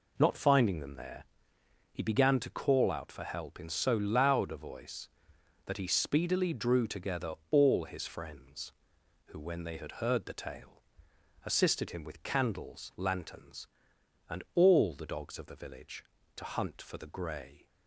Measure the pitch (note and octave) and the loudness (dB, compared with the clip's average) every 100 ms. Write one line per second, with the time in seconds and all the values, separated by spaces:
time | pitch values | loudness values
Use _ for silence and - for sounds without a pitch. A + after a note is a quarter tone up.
0 | _ - C#3+ - D3 C#3 A2+ E2+ C#2 C2 | _ 2 2 6 6 6 6 2 -6 -10
1 | B1+ B1 - _ _ _ _ _ _ - | -10 -12 -16 _ _ _ _ _ _ -4
2 | F#2+ G#2+ C3 C3+ F#2+ - - C3+ G#2+ D2+ | 0 4 4 4 -2 -2 2 4 4 0
3 | - - F2 E2 D#2 - E2 - - A2+ | -6 -10 -6 -6 -8 -10 -8 -2 0 0
4 | G2+ A#2+ C#3 C3 F2+ D#2 D2 C2 C#2+ - | 2 2 4 2 0 -6 -10 -12 -12 -14
5 | - _ _ _ _ _ - G2 F#2 - | -16 _ _ _ _ _ -8 -6 -2 -2
6 | - D3+ E3+ F#3 F#3 B2+ A#2 B2+ A2+ G2 | 2 2 2 2 0 0 4 4 4 -4
7 | F#2 F2 E2+ - _ D3 C#3+ G#2 D#2+ D2+ | -4 -4 -4 -8 _ 6 8 6 0 -8
8 | - - D#2+ D2 C2+ C#2+ - _ _ _ | -10 -8 -10 -12 -16 -14 -14 _ _ _
9 | _ _ _ D#2+ D#2 E2+ E2 D#2+ D#2 - | _ _ _ -10 -6 -6 -6 -8 -10 -4
10 | A#2 B2 - - - C2+ - - _ - | 0 0 -2 -10 -10 -10 -16 -20 _ -20
11 | - _ _ _ - - F3 - - E2+ | -20 _ _ _ -4 0 2 2 -4 -6
12 | D2+ - - C3+ B2+ E2 C2+ C2 - - | -10 -12 -2 0 0 -2 -8 -12 -16 -4
13 | F#2+ F#2 F2 - - - - _ _ _ | -2 -2 -6 -14 -16 -18 -18 _ _ _
14 | _ _ _ F2+ - - F#3+ E3+ G2 C#2+ | _ _ _ -10 -4 4 6 6 4 -2
15 | D#2 D2+ D2 - D2+ C#2 D2 C2 - - | -8 -8 -8 -12 -12 -10 -10 -12 -14 -16
16 | _ _ _ - - - F#2+ - - - | _ _ _ -14 -6 -4 -4 -6 -12 -12
17 | D#2 F#2 F2 D2+ C2+ D2 _ _ | -10 -6 -6 -6 -10 -20 _ _